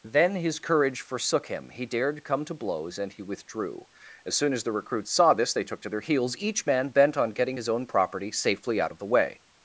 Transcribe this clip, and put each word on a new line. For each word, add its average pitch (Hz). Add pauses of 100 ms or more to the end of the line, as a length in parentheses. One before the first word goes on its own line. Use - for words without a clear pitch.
Then 156
his 165
courage 143
forsook -
him; 71
he 123
dared 135
come 143
to 165
blows 90
and 101
he -
withdrew. 95 (380)
As 92
soon 143
as 120
the 117
recruits 104
saw 170
this 110
they 107
took -
to 104
their 107
heels, 127
each 208
man 135
bent 143
on 117
getting 127
his 117
own 120
property 95
safely 107
out 82
of 82
the 101
way. 104 (220)